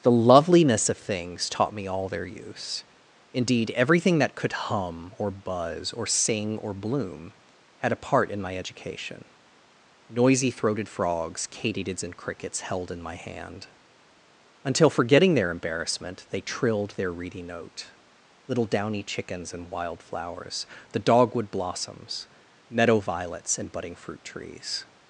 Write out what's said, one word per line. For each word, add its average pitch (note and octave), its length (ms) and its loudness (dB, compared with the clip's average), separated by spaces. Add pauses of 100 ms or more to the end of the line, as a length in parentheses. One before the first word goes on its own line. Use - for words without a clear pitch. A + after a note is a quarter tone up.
"The B2 80 8
loveliness C3 760 8
of A2 80 -2
things F2 500 -6
taught - 280 0
me G#2 100 -8
all F#2+ 240 -4
their F#2 160 -6
use." - 580 -12 (500)
Indeed, A#2 380 2
everything E3 460 4
that C3 180 2
could - 180 -4
hum, F2+ 640 -4
or G#2 120 -2
buzz, F2 640 -6
or A2+ 140 -6
sing, G#2+ 540 -2
or G#2+ 120 -6
bloom G2 640 -6 (440)
had A#2+ 120 -2
a A2+ 60 0
part - 340 0
in G2+ 100 -6
my F#2 160 -6
education - 680 -12 (840)
noisy B2+ 440 4
throated G#2+ 360 0
frogs, F2 600 -2
katydids F#2+ 560 -6
and D2+ 120 -10
crickets - 440 -10
held F2+ 320 -6
in F2 100 -10
my E2 140 -10
hand F2 520 -14 (920)
until C#3 260 4
forgetting C#3 460 6
their G2 160 2
embarrassment, E2+ 800 -6
they G2+ 100 -4
trilled G#2 560 -2
their F2+ 180 -4
reedy F2 280 -10
note, F2 500 -14 (560)
little A#2+ 180 2
downy G#2 360 -2
chickens F2+ 520 -8
and F2 180 -12
wildflowers, F2 920 -8 (260)
the A2+ 80 -4
dogwood A#2 500 4
blossoms, - 800 -8 (420)
meadow A#2 300 4
violets F2 580 -6
and G2 140 -10
budding F2 240 -8
fruit - 300 -14
trees. - 600 -12 (240)